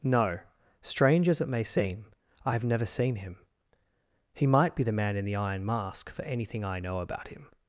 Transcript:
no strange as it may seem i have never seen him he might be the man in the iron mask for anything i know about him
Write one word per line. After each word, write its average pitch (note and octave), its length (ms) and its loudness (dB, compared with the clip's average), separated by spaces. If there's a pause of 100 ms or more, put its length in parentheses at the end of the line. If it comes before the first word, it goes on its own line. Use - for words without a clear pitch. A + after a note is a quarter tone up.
no A2+ 360 2 (420)
strange E3 480 4
as D#3+ 120 2
it D3 60 -2
may A#2+ 160 -2
seem G#2 420 -2 (400)
i B2 100 0
have A#2 100 -2
never A#2 220 2
seen B2 320 0
him F#2+ 200 -10 (960)
he C#3 140 2
might C#3+ 280 4
be C3 80 0
the A2+ 80 2
man G#2 260 0
in G2+ 80 -2
the G2+ 100 -2
iron G2 300 -2
mask G#2 440 -4
for - 140 -10
anything A#2+ 400 -6
i F#2+ 160 -4
know F#2 200 -4
about - 280 -8
him - 220 -16 (180)